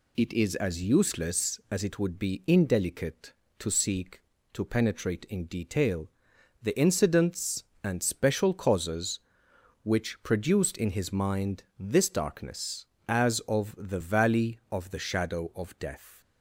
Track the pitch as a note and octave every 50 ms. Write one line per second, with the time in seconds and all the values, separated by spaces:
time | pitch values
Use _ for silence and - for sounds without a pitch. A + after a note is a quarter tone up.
0 | _ _ _ - A#2 - - A#2 A2 G2 F#2+ - G2+ F#2+ E2+ E2+ F2+ G2 B2+ F#3+
1 | G#3 - - - D#2+ E2 F2 - - - - - _ _ G#2 F#2 G#2 G2 - -
2 | G2+ F#2+ E2+ F2+ G#2 F#2+ F#2+ - _ - E3+ F#3 E3 C3 B2+ G#2+ F#2 E2+ - -
3 | F2+ D#2+ - _ - - _ _ _ _ _ _ - G#2+ - - - - G2 F#2
4 | F2+ - - - _ _ _ _ _ _ - - G2 - - A#2+ A#2 A2 G2 -
5 | - F#2+ F2+ - - _ G#2+ F#2 E2+ D#2+ - F2 E2 _ - D3 D3 A2+ F2+ D#2+
6 | D#2 - _ _ _ _ _ _ _ _ _ _ - G#2+ - - C#3+ F#3 F3+ -
7 | G#3+ F3+ D#3+ E3+ E3+ F3 - - - - - - - _ _ _ - G2+ F#2 F2
8 | - - - _ - C#3 C3+ - F#3+ F#3+ F3+ F#3 - C3 G#2+ F2 E2+ E2 D#2+ E2+
9 | E2+ - - - _ _ _ _ _ _ _ _ _ _ _ _ _ G#2+ A2 A2
10 | - - - _ _ - A#2 G#2+ G#2+ D3 G3 G#3 F#3 - - - A2+ G#2 F2 G#2
11 | F2+ - G2 G2 G2 G2 G2 F#2+ G2 G2 F#2+ - _ _ _ - F#2+ G2 B2 F3+
12 | F#3+ - - F#2+ D2+ D2 - - - B1+ - - - - - - - _ _ _
13 | _ - A#2 A#2+ A#2+ A#2+ A2+ A#2 - - A2 G#2+ G#2 G#2+ - - G#2+ F#2 G2 F2+
14 | E2 F2 G#2 G#2+ A2+ A#2 A2+ A#2 A2+ A2+ A2+ _ _ _ A2 F#2 F2+ F#2+ F#2+ F#2+
15 | - - - F#2 F2+ E2+ F2 E2+ E2+ E2 _ F#2 F2+ F2+ - _ - D2 C2+ -
16 | - - - - _ _ _ _